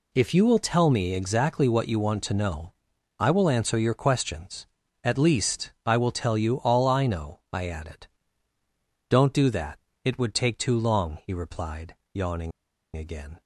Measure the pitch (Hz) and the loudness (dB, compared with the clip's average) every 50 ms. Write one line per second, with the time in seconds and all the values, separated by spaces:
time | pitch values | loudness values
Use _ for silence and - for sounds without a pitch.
0 | _ _ _ - 190 - - 175 214 240 233 214 - - - 175 170 156 131 104 | _ _ _ 0 0 4 4 4 4 4 4 2 0 0 2 4 4 4 4 2
1 | 90 87 92 95 95 92 107 113 131 156 - - 147 123 113 113 - - 113 107 | 0 -2 -2 -4 -4 0 0 0 0 0 0 0 0 2 2 0 0 0 -2 0
2 | 104 104 107 101 - - 101 98 104 101 82 76 82 90 _ _ _ _ _ _ | 0 0 -2 -2 -4 -2 -2 0 0 -2 -4 -6 -10 -14 _ _ _ _ _ _
3 | _ _ _ _ 104 120 165 202 196 165 127 117 107 - - 113 113 117 113 - | _ _ _ _ 2 2 4 4 4 2 2 2 0 0 0 0 0 0 -2 0
4 | - 135 131 - - - 87 82 87 - - - - _ _ _ _ _ _ _ | 0 0 0 2 -2 -6 -8 -10 -12 -16 -16 -18 -18 _ _ _ _ _ _ _
5 | - 120 120 131 147 170 160 107 - - - - - - _ _ _ 117 113 120 | -2 -2 2 4 4 4 4 2 0 -2 -4 -6 -10 -14 _ _ _ 0 2 2
6 | 120 120 - - - 123 110 107 107 110 123 - - 120 120 123 131 131 127 135 | 2 0 -2 -2 -2 0 0 2 2 0 0 0 0 0 2 2 2 2 2 2
7 | 139 127 98 80 76 76 85 _ _ _ - 92 90 87 85 80 80 80 - _ | 2 0 -2 -2 -6 -10 -14 _ _ _ -8 -6 -6 -6 -6 -8 -10 -14 -16 _
8 | - _ _ _ _ _ _ _ _ _ _ _ _ _ _ _ _ _ _ _ | -20 _ _ _ _ _ _ _ _ _ _ _ _ _ _ _ _ _ _ _
9 | _ _ 131 123 139 135 - 147 139 131 104 87 78 76 - _ _ _ _ _ | _ _ 4 4 4 4 2 2 2 2 0 -2 -6 -8 -10 _ _ _ _ _
10 | _ 131 127 - 123 110 - - 127 123 110 - - - 120 117 110 117 110 101 | _ -6 -2 -2 -4 -4 -2 -2 -2 -2 -2 -2 -2 0 0 2 2 2 2 2
11 | 90 80 76 - _ - 92 87 85 - - - 87 78 78 80 82 82 - _ | 0 -2 -6 -10 _ -8 -6 -6 -6 -8 -8 -8 -8 -8 -8 -10 -12 -16 -18 _
12 | _ _ _ 98 92 87 87 85 82 82 - _ _ _ _ _ _ _ - 78 | _ _ _ -4 -4 -2 -2 -4 -6 -8 -10 _ _ _ _ _ _ _ -12 -12
13 | 80 80 82 76 71 73 78 - _ | -10 -10 -10 -12 -12 -14 -18 -18 _